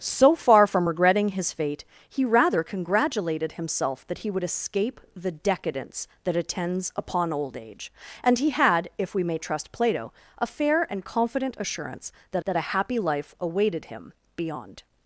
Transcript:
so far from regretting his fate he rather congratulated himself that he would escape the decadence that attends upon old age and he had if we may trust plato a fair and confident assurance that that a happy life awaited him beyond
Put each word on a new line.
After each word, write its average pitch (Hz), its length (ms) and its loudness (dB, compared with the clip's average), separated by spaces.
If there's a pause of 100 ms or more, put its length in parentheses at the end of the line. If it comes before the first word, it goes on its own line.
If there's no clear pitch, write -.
so 285 320 6
far 214 300 8
from 175 240 0
regretting 185 420 4
his 190 220 -4
fate 147 320 -4 (260)
he - 140 -2
rather 233 400 4
congratulated 175 920 -2
himself 156 540 -4
that 175 120 -6
he 214 120 -4
would 180 140 -2
escape - 560 -4 (120)
the 175 200 -6
decadence 151 760 -4 (160)
that 165 140 0
attends 180 580 -4
upon 170 380 -2
old 143 240 -4
age 113 340 -14 (320)
and 247 160 4
he 285 120 2
had 190 360 2 (100)
if 185 160 -4
we 185 120 0
may 165 120 0
trust - 360 -6
plato 170 400 -2 (240)
a - 100 -2
fair 302 420 0
and 190 140 -6
confident 240 560 -2
assurance - 540 -8 (180)
that 180 140 -2
that 170 140 0
a 151 140 -2
happy 196 280 0
life 151 400 -2
awaited 175 460 0
him 104 260 -16 (240)
beyond 139 480 -6 (220)